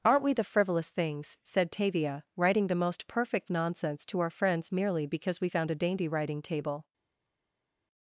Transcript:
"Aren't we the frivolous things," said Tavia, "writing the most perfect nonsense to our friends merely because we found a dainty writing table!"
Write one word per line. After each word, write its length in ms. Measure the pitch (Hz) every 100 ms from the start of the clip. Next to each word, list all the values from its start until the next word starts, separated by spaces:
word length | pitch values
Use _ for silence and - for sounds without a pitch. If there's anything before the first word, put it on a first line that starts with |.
"Aren't 200 | 233 277
we 100 | 277
the 100 | 247
frivolous 460 | 208 214 185 170 160
things," 480 | - 160 147 151 -
said 280 | - 196 175
Tavia, 540 | - 202 175 147 139 _
"writing 320 | - 180 208 196
the 80 |
most 320 | 175 175 180 -
perfect 420 | 240 240 202 -
nonsense 560 | 170 170 175 160 147 -
to 120 | 180
our 100 | 165
friends 420 | - 196 170 -
merely 340 | 180 202 170
because 360 | 147 160 185 175
we 80 | 180
found 240 | 170 160
a 40 |
dainty 320 | 151 175 185 165
writing 340 | 156 151 151
table!" 460 | - 156 156 147 - _ _ _ _ _ _ _ _ _ _ _